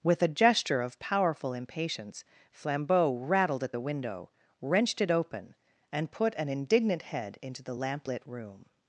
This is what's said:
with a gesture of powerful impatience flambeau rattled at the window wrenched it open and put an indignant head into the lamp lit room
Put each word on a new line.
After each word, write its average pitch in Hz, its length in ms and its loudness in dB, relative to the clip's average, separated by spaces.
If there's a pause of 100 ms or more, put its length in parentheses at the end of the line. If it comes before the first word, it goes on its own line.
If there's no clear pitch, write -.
with 170 200 4
a 170 40 4
gesture 160 540 4
of 123 180 -8
powerful 165 540 0
impatience 123 680 -8 (280)
flambeau 147 720 2
rattled 151 420 2
at 127 100 -6
the 120 100 -4
window 123 480 -6 (320)
wrenched 190 400 0
it 180 100 2
open 113 440 -2 (360)
and 151 200 -2
put 220 260 0
an 151 120 -2
indignant 165 540 2
head 107 380 -6
into 131 220 -10
the 127 120 -8
lamp 135 360 -4
lit 123 200 -4
room 107 380 -12 (240)